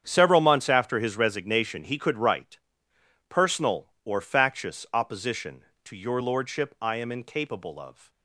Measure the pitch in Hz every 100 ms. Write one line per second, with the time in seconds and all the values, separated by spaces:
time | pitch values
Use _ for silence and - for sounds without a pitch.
0 | - - 180 175 156 139 - 127 123 117
1 | 113 101 113 98 95 113 110 - 76 143
2 | 165 113 117 80 - - _ _ _ _
3 | _ _ _ - 180 - 139 87 _ _
4 | - 101 - 139 135 - 92 - - 117
5 | 113 101 120 113 - 65 _ _ - 98
6 | 113 123 123 127 131 - 139 _ 113 113
7 | 120 123 120 156 147 104 87 73 67 _
8 | _ _